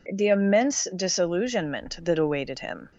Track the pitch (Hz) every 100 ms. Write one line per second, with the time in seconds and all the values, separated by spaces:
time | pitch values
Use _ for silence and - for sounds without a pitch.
0 | - 196 208 202 196 202 269 277 - 185
1 | 185 190 175 175 247 233 151 127 - -
2 | 170 160 151 143 135 135 - 85 58